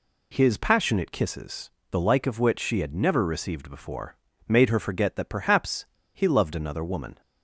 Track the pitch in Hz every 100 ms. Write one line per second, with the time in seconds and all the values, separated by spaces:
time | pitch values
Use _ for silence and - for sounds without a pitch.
0 | _ _ _ - 131 107 - 220 - 101
1 | - - 98 - - - - _ _ 90
2 | 90 135 135 110 120 - - 110 73 78
3 | 156 160 87 78 - 78 71 69 - 64
4 | 52 _ _ _ - 117 123 110 - 95
5 | 101 - - 104 143 202 - - - _
6 | _ - 190 127 82 80 76 73 85 90
7 | 58 - _ _